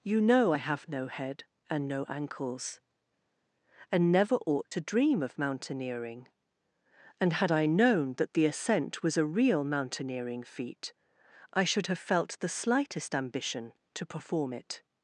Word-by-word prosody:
You 215 +1 +2
know 230 -4 +6
I 150 - +3
have 145 0 -4
no 135 -4 -5
head 135 +1 -7 0.3
and 150 -4 -2
no 140 0 -3
ankles, 135 -3 -6 1.1
and 175 -2 +5
never 200 +7 +5
ought 145 -3 -1
to 180 - -4
dream 235 - +2
of 130 - -7
mountaineering; 130 -3 -5 0.9
and 180 -3 +3
had 180 -1 +2
I 155 -1 +4
known 165 - +5
that 160 +5 -2
the 160 -2 +5
ascent 205 +8 0
was 165 -1 0
a 160 - +4
real 180 - +3
mountaineering 130 -3 -4
feat 120 0 -9 0.6
I 195 - +4
should 190 +1 +2
have 185 -2 -1
felt 175 -2 0
the 180 - -3
slightest 235 - 0
ambition 125 -3 -4 0.2
to 180 - -6
perform 160 -4 -4
it. 120 - -9
155 Hz, 150 wpm, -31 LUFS, 135-185 Hz, 1.1 s, know